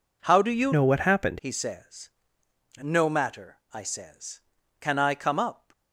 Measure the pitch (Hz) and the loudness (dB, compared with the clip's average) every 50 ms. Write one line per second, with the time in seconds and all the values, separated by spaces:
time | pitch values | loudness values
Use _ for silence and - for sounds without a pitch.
0 | _ _ _ _ - - 170 196 196 233 240 233 254 269 165 147 135 131 139 139 | _ _ _ _ 2 4 4 6 6 2 0 0 0 2 2 4 4 4 2 2
1 | - 180 196 190 - - - - - 135 117 - - 117 95 87 - _ - - | 2 2 2 2 0 -4 -4 -4 -10 -10 -8 -6 -8 -8 -8 -10 -18 _ -20 -20
2 | - _ _ _ _ _ _ _ _ _ _ _ _ _ - - 143 147 165 170 | -20 _ _ _ _ _ _ _ _ _ _ _ _ _ -20 -12 -6 0 2 2
3 | 160 156 151 151 135 117 - 107 95 92 - _ _ _ - 110 101 - - 104 | 2 2 2 0 -2 -2 -6 -12 -20 -20 -20 _ _ _ -14 -10 -10 -8 -10 -10
4 | 92 78 - _ - - - - _ _ _ _ _ _ _ _ - 151 143 139 | -12 -18 -20 _ -18 -18 -18 -18 _ _ _ _ _ _ _ _ -4 -2 0 2
5 | 143 143 143 - - 151 143 170 233 - - _ _ _ _ _ _ _ | 0 0 0 0 -2 0 0 0 -2 -4 -6 _ _ _ _ _ _ _